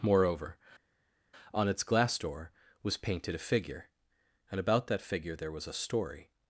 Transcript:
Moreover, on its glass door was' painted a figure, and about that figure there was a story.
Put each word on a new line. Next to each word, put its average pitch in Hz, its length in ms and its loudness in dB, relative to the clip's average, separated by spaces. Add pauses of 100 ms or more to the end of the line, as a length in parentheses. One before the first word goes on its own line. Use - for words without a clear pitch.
Moreover, 95 540 4 (960)
on 104 140 2
its 98 160 0
glass 117 340 2
door 78 320 -6 (320)
was' 101 160 -2
painted 90 380 -2
a - 40 -8
figure, 73 520 -2 (580)
and 95 100 -2
about 110 280 2
that 104 160 -2
figure 82 340 -6
there 80 160 -6
was 78 160 -8
a - 60 -10
story. - 560 -4 (200)